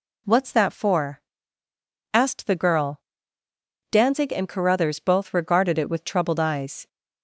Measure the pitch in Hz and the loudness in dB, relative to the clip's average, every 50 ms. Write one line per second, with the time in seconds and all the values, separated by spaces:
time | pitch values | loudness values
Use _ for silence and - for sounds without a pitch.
0 | _ _ _ _ _ 190 214 262 262 - - 240 202 - - - - 208 190 160 | _ _ _ _ _ 0 0 0 0 0 0 0 0 0 -2 -4 -2 0 0 0
1 | 147 139 143 _ _ _ _ _ _ _ _ _ _ _ _ _ _ _ _ _ | -2 -4 -8 _ _ _ _ _ _ _ _ _ _ _ _ _ _ _ _ _
2 | _ _ - 226 262 269 - - - - 185 165 - 175 165 156 147 143 147 _ | _ _ 2 2 2 2 -4 -8 -2 -4 -2 0 2 2 2 2 0 -2 -6 _
3 | _ _ _ _ _ _ _ _ _ _ _ _ _ _ _ _ _ _ - 214 | _ _ _ _ _ _ _ _ _ _ _ _ _ _ _ _ _ _ 4 4
4 | 233 269 277 - 294 269 - - 190 - - 190 180 180 185 185 170 151 151 - | 4 4 2 0 -2 -2 -2 -6 -6 -4 -4 -2 0 2 2 2 0 -2 -2 -2
5 | _ 190 180 190 196 - - 180 165 - 175 180 196 180 165 160 147 - 165 160 | _ 0 0 0 0 -2 -4 -4 0 2 0 2 2 2 0 -2 -2 -2 -4 -6
6 | _ - - 185 170 175 160 156 160 160 151 143 139 139 - - - _ _ _ | _ -4 -2 -2 0 0 0 0 0 -2 -2 -4 -6 -8 -12 -16 -20 _ _ _
7 | _ _ _ _ | _ _ _ _